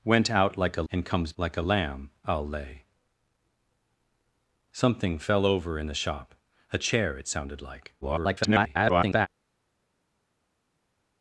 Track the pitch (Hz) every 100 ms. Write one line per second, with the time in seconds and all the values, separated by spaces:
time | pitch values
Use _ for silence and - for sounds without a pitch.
0 | 110 113 110 107 98 - 90 - 82 92
1 | 82 92 80 - 85 - 85 104 78 69
2 | 69 _ - 80 73 73 69 71 _ _
3 | _ _ _ _ _ _ _ _ _ _
4 | _ _ _ _ _ _ _ - 127 113
5 | 95 80 - 104 98 98 82 78 78 73
6 | - 73 64 _ _ _ _ 85 - 120
7 | 92 67 - 85 69 69 69 69 - _
8 | 69 78 85 98 101 107 101 85 107 90
9 | 90 110 95 _ _ _ _ _ _ _
10 | _ _ _ _ _ _ _ _ _ _
11 | _ _